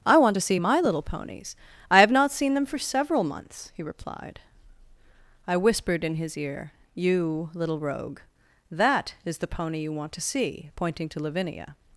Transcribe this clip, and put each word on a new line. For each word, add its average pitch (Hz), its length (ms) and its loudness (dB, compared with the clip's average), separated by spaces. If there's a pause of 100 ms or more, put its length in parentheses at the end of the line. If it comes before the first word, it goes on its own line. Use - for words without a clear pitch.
"I 269 120 8
want 233 180 6
to 190 60 0
see 185 180 0
my 202 240 2
little 180 220 0
ponies; - 540 -10 (340)
I 190 100 12
have 214 100 10
not 269 220 4
seen 277 220 0
them 277 120 0
for 294 120 -8
several 285 460 0
months," - 520 -10
he 180 60 -10
replied. - 580 -12 (1080)
I 180 80 0
whispered 180 480 0
in 160 120 -2
his 160 200 -6
ear, 147 360 -8 (220)
"you 170 600 0
little 160 260 -4
rogue, - 400 -6 (500)
that 214 440 0 (100)
is 165 140 -6
the 165 100 -6
pony 160 320 -6
you 156 120 -6
want 151 220 -8
to - 60 -14
see," 165 540 -4
pointing 165 340 -4
to 156 100 -10
Lavinia. 151 560 -6 (220)